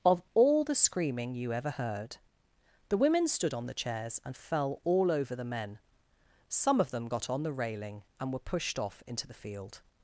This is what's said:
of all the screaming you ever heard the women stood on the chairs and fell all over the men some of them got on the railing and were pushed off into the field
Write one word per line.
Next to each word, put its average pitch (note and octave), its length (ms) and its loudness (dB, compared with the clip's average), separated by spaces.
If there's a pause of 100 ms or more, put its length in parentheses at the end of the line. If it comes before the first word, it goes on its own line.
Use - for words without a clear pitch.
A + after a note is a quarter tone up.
of F3+ 200 6 (100)
all C#4+ 300 6
the D4 100 -2
screaming B2+ 640 0
you A#2+ 180 -2
ever B2+ 160 -2
heard A2+ 500 -4 (680)
the G3+ 100 2
women D#4+ 320 4
stood D#3+ 280 -2
on A#2+ 100 -6
the A#2+ 80 -8
chairs A2+ 540 -6
and C3 100 -10
fell C#3 480 -2
all F3+ 260 4
over C#3 240 0
the B2 100 -6
men A2 340 -6 (720)
some C#4 300 2
of E3+ 120 2
them A#2 180 -4
got A2+ 220 -2
on C3+ 140 -2
the D#3 100 -2
railing G#2 500 -6 (160)
and C3 140 -4
were C3 60 -4
pushed - 380 -4
off G#2+ 300 -4
into A#2+ 180 -8
the A#2 80 -18
field G2+ 460 -12 (240)